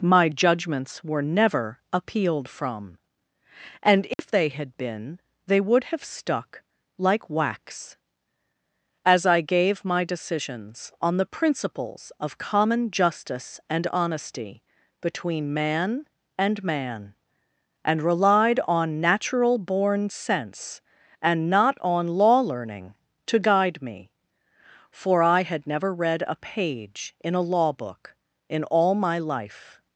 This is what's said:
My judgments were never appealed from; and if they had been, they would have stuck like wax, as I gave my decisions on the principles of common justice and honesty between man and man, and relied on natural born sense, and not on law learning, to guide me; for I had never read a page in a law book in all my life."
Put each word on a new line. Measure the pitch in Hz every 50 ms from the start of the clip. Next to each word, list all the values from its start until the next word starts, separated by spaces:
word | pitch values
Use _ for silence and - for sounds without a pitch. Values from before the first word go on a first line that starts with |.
| 180
My | 175 185 180 170
judgments | 160 151 131 180 175 170 170 170 175 151 131 131 - - - -
were | 156 156 147
never | 143 147 165 196 220 214 - 135 117 107 117 _ _ _
appealed | - 180 _ - - 220 196 175 160 147 127
from; | - - - 147 127 117 104 104 92 87 _ _ _ _ _ _ _ _ _ _ _ _ - - - - - -
and | 208 202 196 185 -
if | 175 - - _
they | - 196 165 147
had | 131 147 147 131 _
been, | - 127 120 110 107 107 131 170 - _ _ _ _ _
they | 185 196 196
would | 202 196 233 262 -
have | - - 302 -
stuck | - - - - - 147 117 - _ - - _ _ _ _ _ _ _ -
like | 185 185 202 220 - -
wax, | 151 160 151 123 107 - _ - - - - - - _ _ _ _ _ _ _ _ _ _ _ _ _ _ _ _ _ _ _ _ _ _
as | 185 180 180 170
I | 185 170 170
gave | 160 - 180 175 175 190 202 - -
my | 190 180 180 180
decisions | 170 180 170 - - 175 151 - - 127 113 104 104 117 - - - _ _
on | - 170 175
the | 185 190
principles | _ - - 320 320 285 - - 180 _ - 123 110 110 - - - - _
of | 147 147 -
common | _ - - - 202 208 214 233 233 240 214
justice | 170 - 185 170 - - - - 131 127 - - - - _ _
and | 151 165 170
honesty | - - 180 175 170 165 147 - - - 135 113 101 98 107 _ _ _ _ _ _ _ _
between | - 170 - - - 175 165 156 147 143 147
man | 151 151 151 156 160 180 202 233 277 302 _ _ _ _ _ _
and | - 190 202 214 202
man, | 190 180 156 143 131 127 117 107 101 101 101 _ _ _ _ _ _ _ _ _ _ _ _ _
and | _ - 160 160
relied | 151 170 175 170 196 202 202 208 220 233 240 - -
on | - 175 165 165 160 156 156
natural | 165 170 185 220 - - - 247 247 240 247
born | 233 180 - 190 196 202 202 202 202 202 202
sense, | - - - - 208 156 117 101 - - - - - - _ _ _ _ _ _ _ _
and | - 165 170 165 160 165
not | 185 202 220 262 269 -
on | - 180 175 175 170
law | 170 170 185 202 220 240 262
learning, | 262 180 127 123 120 110 104 101 92 90 - _ _ _ _ _ _
to | - - 226
guide | 180 220 202 190 190 185 156 147
me; | 131 120 104 95 95 _ _ _ _ _ _ _ _ _ _ _ _ - - - _ _
for | _ - - 196 185 170
I | 165 170 175 180
had | 180 - 180 151 -
never | 147 147 151 185 196 185
read | 170 170 165 165 165 -
a | - -
page | _ - - - 220 190 160 135 117 107 101 _ - - - _ _
in | - 165 180
a | 180
law | 175 170 180 175 165 156
book | 139 - 117 98 90 _ _ - _ _ _ _ _ _ _
in | _ - 156 156
all | - - 165 165 180
my | 196 208 196 170 165 170
life." | 165 156 143 123 104 104 - - - - - _ _ _ _